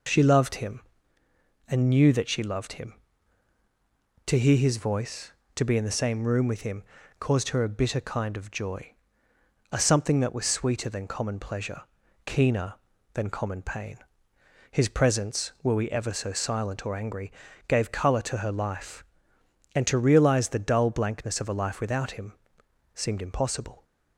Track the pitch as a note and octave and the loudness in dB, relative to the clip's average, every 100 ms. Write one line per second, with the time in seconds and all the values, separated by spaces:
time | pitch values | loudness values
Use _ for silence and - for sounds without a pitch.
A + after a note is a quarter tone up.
0 | - - C#3 C#3 C3 - G#2 A2+ _ _ | 2 4 6 6 4 -4 -8 -10 _ _
1 | _ _ _ _ _ _ - B2+ B2+ C3 | _ _ _ _ _ _ -2 2 4 8
2 | D3 A#2+ - - G#2+ G2 - - - - | 8 6 0 -4 -4 -6 -8 -12 -14 -14
3 | _ _ _ _ _ _ _ _ _ _ | _ _ _ _ _ _ _ _ _ _
4 | _ _ - C3+ C3 C#3 C3+ A#2 G#2+ G#2 | _ _ 0 2 6 6 4 0 -2 -2
5 | A#2 - - _ _ - A#2+ A#2 G#2+ - | -4 -10 -16 _ _ -4 0 2 0 -2
6 | B2 A2+ A#2 A#2+ B2 A2 A2+ G2 - - | -2 0 0 2 2 -2 -6 -10 -14 -20
7 | - _ - C3+ - C3 A2 G#2 B2+ C3 | -20 _ 0 0 2 -2 -2 0 0 0
8 | - A#2+ G#2+ G#2 G2+ - G2 F#2+ - _ | -4 -4 -4 -6 -10 -8 -6 -8 -12 _
9 | _ _ _ _ _ _ _ A#2+ - D3+ | _ _ _ _ _ _ _ -2 4 4
10 | - D3 B2+ A#2+ - - C3 B2 A#2+ G#2+ | 4 0 0 -2 -4 -2 -2 -2 -4 -8
11 | G2 - G#2+ G2+ - G2+ - - - _ | -8 -6 -4 -6 -8 -8 -8 -12 -16 _
12 | _ _ - - C3 A2 F#2 - _ _ | _ _ -4 2 2 2 -4 -12 _ _
13 | _ - G#2 - G#2+ F#2 - A2 G#2 G2+ | _ -8 -6 -4 -6 -6 -8 -8 -10 -14
14 | _ _ _ _ _ _ _ - A#2 - | _ _ _ _ _ _ _ 0 0 4
15 | C3 A2 G2+ - - _ B2+ A2 A2 A#2+ | 2 2 -4 -6 -8 _ 0 0 0 -2
16 | A#2 G2 G2+ F#2 - A2+ G#2 G2 G#2+ G2 | -4 -6 -6 -6 -4 -2 -4 -6 -6 -6
17 | A2 G2 G2 - - - - A#2+ A2+ - | -6 -8 -12 -14 -20 -18 0 2 2 0
18 | C#3+ B2 - G#2+ G#2+ G2+ G#2 F#2+ - - | 2 2 -2 -4 -4 -2 -4 -6 -12 -18
19 | - _ _ _ _ _ _ D3 B2 B2+ | -20 _ _ _ _ _ _ -2 0 2
20 | B2+ D#3 D3 C3 A#2 A2 G2+ A#2 A#2+ A2+ | 6 8 8 4 0 -4 2 2 2 0
21 | G#2+ G#2+ A2 - G#2+ G2+ G2 - G#2 C3 | -2 -4 -6 -6 -4 -4 -4 -6 -4 -4
22 | B2+ - G2+ - _ _ _ _ _ - | -4 -8 -14 -16 _ _ _ _ _ -8
23 | - G#2 F#2 - C3 - - - _ _ | -4 -4 -6 -2 -2 -2 -10 -18 _ _
24 | _ | _